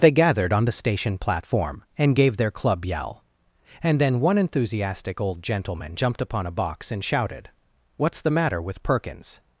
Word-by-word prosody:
They 165 - +11
gathered 150 - +4
on 105 +3 +4
the 120 - +2
station 105 -4 0
platform, - - -2
and 145 -2 +4
gave 135 -4 +5
their 115 -3 +2
club 95 -3 -1
yell; 90 -1 -6 0.6
and 155 -3 +3
then 130 -4 +3
one 180 +9 +4
enthusiastic 110 - -2
old 95 -4 -3
gentleman 90 -6 -4
jumped 125 +6 0
upon 110 -7 -3
a - - -7
box 85 - -4
and 100 - -5
shouted: - - -1 0.5
"What's - - 0
the 160 - 0
matter 160 - +2
with 95 +3 -8
Perkins?" - - -3
115 Hz, 175 wpm, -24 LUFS, 95-140 Hz, 0.6 s, They